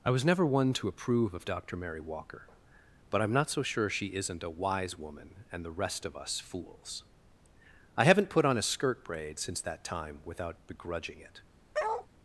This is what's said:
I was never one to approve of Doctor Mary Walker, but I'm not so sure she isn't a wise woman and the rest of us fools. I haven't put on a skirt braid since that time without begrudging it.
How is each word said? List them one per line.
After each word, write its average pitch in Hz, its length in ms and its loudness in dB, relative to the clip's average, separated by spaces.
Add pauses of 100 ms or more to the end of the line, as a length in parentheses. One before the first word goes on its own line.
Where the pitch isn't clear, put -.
I 127 60 2
was 127 160 2
never 175 220 6
one 131 260 4
to - 140 -2
approve 117 480 2
of 87 100 -10
Doctor 92 320 -4
Mary 85 220 -6
Walker, 78 480 -10 (640)
but 101 100 6
I'm 107 120 4
not 143 180 4
so 147 100 0
sure 113 260 0
she 95 280 -4
isn't 95 260 -4
a 87 80 -6
wise 92 480 -2
woman 76 540 -14
and 87 120 -6
the 85 60 -8
rest 90 360 -2
of 73 120 -6
us - 240 -6
fools. - 640 -10 (960)
I 113 60 6
haven't 190 260 8
put 151 160 4
on 135 100 4
a 104 60 2
skirt - 420 0
braid 78 340 -6
since - 220 -6
that 82 240 -8
time 76 400 -6
without 85 420 -8
begrudging 82 540 -8
it. - 220 -20 (840)